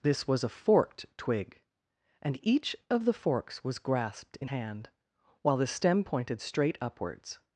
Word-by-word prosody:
This 145 -1 +2
was 130 -2 +2
a - - 0
forked - - +4
twig, - - -3 0.6
and 140 -3 -3
each 275 +7 +3
of 235 -2 +2
the 240 - +5
forks 155 - -2
was 130 -1 -3
grasped 120 -5 -2
in 135 - -7
hand, 110 -5 -6 0.5
while 145 -2 +4
the 135 0 +2
stem 180 +9 +3
pointed 125 - -3
straight 150 +5 +1
upwards. 120 -1 -7
135 Hz, 160 wpm, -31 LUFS, 125-165 Hz, 0.6 s, the